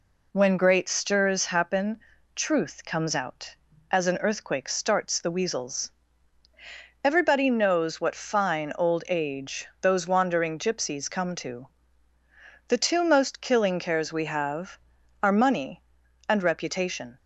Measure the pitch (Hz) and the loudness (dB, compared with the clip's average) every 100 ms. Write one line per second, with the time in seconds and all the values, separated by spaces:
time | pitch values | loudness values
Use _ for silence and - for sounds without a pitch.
0 | _ _ _ 190 196 185 185 185 - - | _ _ _ 2 4 6 6 4 2 -6
1 | - 202 196 190 - 175 170 190 208 220 | 0 2 2 0 0 0 0 -2 -2 -6
2 | - _ _ - - 302 151 - - 165 | -14 _ _ -8 0 0 0 -8 -6 -2
3 | 160 156 127 _ - - _ _ _ 190 | 0 -2 -4 _ -18 -20 _ _ _ 2
4 | 180 175 214 208 - 139 - - - 202 | 2 0 0 -2 -4 -6 -4 -4 0 0
5 | - - 175 175 180 135 123 - - _ | 0 -4 -2 -2 -2 -4 -6 -8 -10 _
6 | _ _ _ _ _ _ - - - _ | _ _ _ _ _ _ -20 -20 -20 _
7 | 277 339 320 277 269 233 202 180 160 - | 2 2 4 2 2 2 2 2 0 -2
8 | 165 - - 214 196 156 151 - 170 170 | -4 -4 -2 0 2 0 -4 0 0 0
9 | - 175 151 139 135 - - _ 190 190 | -2 -2 -2 -6 -10 -12 -12 _ 0 0
10 | 170 185 185 170 165 160 220 220 - 143 | 2 2 2 0 0 -2 -4 -4 -6 -6
11 | - - 180 175 135 120 - _ _ _ | -6 -4 -4 -6 -8 -10 -14 _ _ _
12 | _ _ _ - - - _ 240 - 339 | _ _ _ -20 -20 -20 _ 0 2 2
13 | 339 285 262 - - 240 202 180 175 160 | 4 4 4 -6 0 2 2 0 0 -2
14 | 151 160 156 151 143 151 190 - _ _ | -2 -4 -2 -2 -2 -4 -10 -16 _ _
15 | _ _ 202 202 262 196 135 - _ _ | _ _ 2 4 4 2 -4 -12 _ _
16 | _ _ - 214 180 160 156 - 180 - | _ _ -2 2 2 0 -4 -4 -4 -6
17 | 120 117 | -12 -16